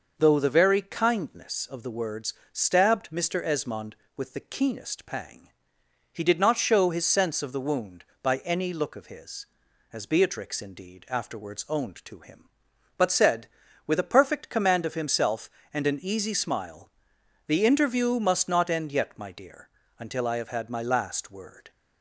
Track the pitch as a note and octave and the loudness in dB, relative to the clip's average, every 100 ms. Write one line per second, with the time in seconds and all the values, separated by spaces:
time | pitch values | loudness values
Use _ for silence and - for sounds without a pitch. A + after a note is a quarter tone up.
0 | _ _ D#3 D3 C3+ C#3+ F#3+ G3 F#3+ - | _ _ 6 6 4 4 4 2 -2 0
1 | A3+ A3+ D#3 F2 - - - C3 A#2+ A2+ | 0 0 -6 -12 -12 -10 -10 -10 -8 -6
2 | A2+ A2 A2 - _ - - F3+ G3+ A3 | -6 -6 -8 -12 _ -2 2 4 4 2
3 | - D#3+ E3 F3+ E3 C#3+ B2+ A2 G#2+ - | -2 -6 -4 -2 -2 -2 -2 -6 -8 -14
4 | _ - C3+ - _ - C4+ F3+ - - | _ -10 -8 -8 _ -2 -2 -2 -10 -12
5 | - C3 E2+ B1+ - _ _ _ _ _ | -8 -10 -10 -18 -20 _ _ _ _ _
6 | _ - E3 E3 G3+ A#3+ - G#3+ F3+ E3+ | _ -2 2 4 4 2 4 4 4 0
7 | - - F#3 - C3 C3+ C3+ C#3+ G2+ F2+ | 0 2 2 -2 -4 -4 -2 -2 -4 -14
8 | - _ C3 C3+ E3+ F3 F3+ E3+ D3+ G#2 | -20 _ -2 -2 -2 -2 -2 -2 -4 -4
9 | - D#2+ E2 - - _ _ _ _ A2 | -14 -16 -14 -16 -16 _ _ _ _ -12
10 | G2+ D#3+ F#3+ - F#2+ - G2+ F#2+ F2+ F#2 | 0 2 2 0 -8 -10 -10 -14 -16 -18
11 | - B2+ A2 A2 G#2 G#2 - D#3 A#2 F2 | -6 -6 -6 -10 -10 -10 -4 -4 -4 -10
12 | - F2 - - _ _ _ _ _ _ | -16 -18 -18 -20 _ _ _ _ _ _
13 | F3+ - G3 A#2 - _ _ _ - D3+ | 0 4 4 2 -10 _ _ _ -2 -2
14 | F3+ B3 C#4 D4 - A3+ G3 F3+ E3 E3 | 4 4 4 -2 -2 0 2 2 0 -4
15 | D#3 - A#2+ A2+ - _ _ D3 C#3 C#3 | -2 0 0 0 -8 _ _ -2 -2 -2
16 | F#3 A3 G#3 G3+ - A#2+ F2+ D#2+ - _ | -4 -4 -2 -4 -2 -4 -6 -14 -20 _
17 | _ _ _ _ - D#3 A3 C#4+ C#4+ B3 | _ _ _ _ -2 2 4 4 2 2
18 | A#3+ B3 G3+ F3+ - F3 F3 E3 D#3 C#3 | 0 2 2 2 2 0 2 -2 0 -2
19 | A2 - G2+ F2+ F2+ - - _ _ _ | -2 -6 -14 -12 -18 -18 -20 _ _ _
20 | A2 B2+ A#2+ A#2+ A2+ A#2+ A2+ A#2+ A#2+ B2 | -6 -4 -2 -2 -4 -6 -6 -6 0 -2
21 | G2 - - G2 F2+ - - _ _ _ | 0 -8 -8 -16 -16 -18 -20 _ _ _